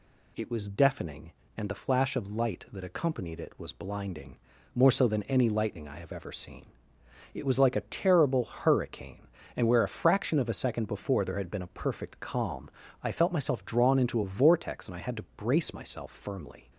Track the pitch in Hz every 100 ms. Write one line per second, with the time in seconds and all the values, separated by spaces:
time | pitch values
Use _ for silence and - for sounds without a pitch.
0 | _ _ _ - 113 117 101 101 139 -
1 | 85 76 80 _ _ - 104 95 - 127
2 | 131 123 101 107 117 87 - 98 90 -
3 | 165 - 87 80 80 - 82 - 95 101
4 | 98 78 67 - _ _ _ 120 131 -
5 | 123 107 - 131 117 107 110 85 76 78
6 | 85 - 76 - - 67 - - _ _
7 | - - - - 135 123 131 107 - -
8 | 190 180 143 131 117 - - 123 73 -
9 | 67 65 - - - - 117 120 101 -
10 | 165 196 - 151 117 107 101 - 110 107
11 | - 123 92 92 90 98 90 - 139 -
12 | - - - 127 107 69 - - - -
13 | 120 - 165 170 - 123 - 113 123 135
14 | 123 117 98 98 143 170 - - - 87
15 | 127 113 - - 107 151 - - - -
16 | 71 - - 98 67 - -